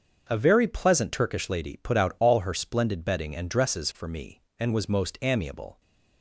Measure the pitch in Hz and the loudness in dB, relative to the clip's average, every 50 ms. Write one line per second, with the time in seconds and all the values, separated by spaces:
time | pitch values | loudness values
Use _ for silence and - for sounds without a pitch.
0 | _ _ _ _ _ - 117 107 113 160 202 240 240 - - - - 185 185 147 | _ _ _ _ _ -6 -4 2 4 6 6 6 4 2 -2 0 2 4 4 4
1 | 113 85 - - 123 - - 90 - - 95 85 80 71 - _ _ - 120 107 | 0 -4 0 -2 -2 -2 0 -6 -4 -4 -4 -4 -4 -6 -10 _ _ 0 2 2
2 | 95 92 - _ 113 120 120 113 87 92 85 - - _ - 117 117 113 101 85 | 2 2 2 _ 4 6 6 4 2 -2 -4 -6 -6 _ -2 0 0 0 -2 -4
3 | 82 101 95 80 78 76 73 80 90 87 - 120 131 123 - 90 78 - - - | -2 -2 -2 -2 -4 -6 -6 -6 -6 -2 0 0 0 0 -2 -4 -6 -6 -8 -8
4 | 90 82 80 78 65 50 - _ _ _ _ _ 113 120 110 113 95 - 104 98 | -8 -8 -8 -8 -10 -12 -16 _ _ _ _ _ -4 -2 0 -2 0 0 0 0
5 | 92 - - - 127 131 131 113 82 69 - - 50 50 - _ _ _ _ _ | 0 -2 -6 -6 -2 -2 -2 -2 -2 -4 -8 -12 -14 -14 -16 _ _ _ _ _
6 | _ _ _ _ | _ _ _ _